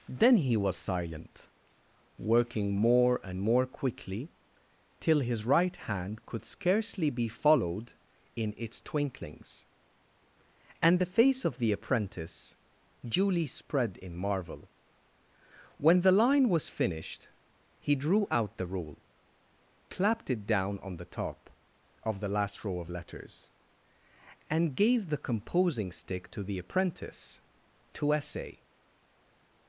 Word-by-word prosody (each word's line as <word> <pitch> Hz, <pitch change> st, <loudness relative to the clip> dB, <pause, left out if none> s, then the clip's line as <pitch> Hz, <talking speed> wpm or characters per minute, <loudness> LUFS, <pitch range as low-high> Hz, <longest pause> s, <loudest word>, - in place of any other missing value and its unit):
Then 235 Hz, -, +6 dB
he 130 Hz, -, +2 dB
was 100 Hz, -2 st, +1 dB
silent, 85 Hz, -3 st, -3 dB, 0.7 s
working 110 Hz, -3 st, +1 dB
more 125 Hz, +4 st, +5 dB
and 95 Hz, -1 st, -6 dB
more 115 Hz, +6 st, +3 dB
quickly, 125 Hz, -, -5 dB, 0.7 s
till 160 Hz, -2 st, +4 dB
his 120 Hz, -5 st, -2 dB
right 175 Hz, +8 st, +3 dB
hand 105 Hz, -, -5 dB
could 115 Hz, -, -6 dB
scarcely 195 Hz, -3 st, +1 dB
be 120 Hz, -4 st, -1 dB
followed 115 Hz, -, +2 dB, 0.4 s
in 110 Hz, -2 st, -2 dB
its 115 Hz, -1 st, -5 dB
twinklings, 145 Hz, -, -5 dB, 1.2 s
and 170 Hz, +2 st, +6 dB
the 185 Hz, -, +3 dB
face 255 Hz, +9 st, +4 dB
of 120 Hz, -, 0 dB
the 115 Hz, -4 st, +2 dB
apprentice 100 Hz, -7 st, -2 dB, 0.5 s
duly 175 Hz, -, +2 dB
spread 125 Hz, -6 st, -1 dB
in 90 Hz, -2 st, -11 dB
marvel, 95 Hz, -2 st, -4 dB, 1.1 s
When 170 Hz, +5 st, +6 dB
the 190 Hz, +1 st, +6 dB
line 250 Hz, +6 st, +5 dB
was 170 Hz, -5 st, +2 dB
finished 80 Hz, -2 st, -3 dB, 0.5 s
he 145 Hz, -, +2 dB
drew 185 Hz, +10 st, +2 dB
out 110 Hz, -2 st, 0 dB
the 95 Hz, -, -3 dB
rule, 85 Hz, -5 st, -6 dB, 0.9 s
clapped 220 Hz, +2 st, 0 dB
it 110 Hz, -6 st, -2 dB
down 100 Hz, -2 st, +1 dB
on 95 Hz, -2 st, -8 dB
the 90 Hz, -, -11 dB
top -, -, -6 dB, 0.5 s
of 110 Hz, -3 st, -2 dB
the 100 Hz, -1 st, -3 dB
last 100 Hz, 0 st, -1 dB
row 95 Hz, -4 st, -3 dB
of 85 Hz, 0 st, -8 dB
letters, 90 Hz, -1 st, -9 dB, 1.0 s
and 160 Hz, -3 st, +1 dB
gave 220 Hz, -2 st, +3 dB
the 150 Hz, -1 st, -1 dB
composing 120 Hz, -, 0 dB
stick 90 Hz, 0 st, -5 dB
to 105 Hz, -, -5 dB
the 100 Hz, -1 st, -4 dB
apprentice 180 Hz, -, -2 dB, 0.5 s
to 150 Hz, 0 st, +1 dB
essay. 150 Hz, -, -3 dB
120 Hz, 125 wpm, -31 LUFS, 100-165 Hz, 1.2 s, Then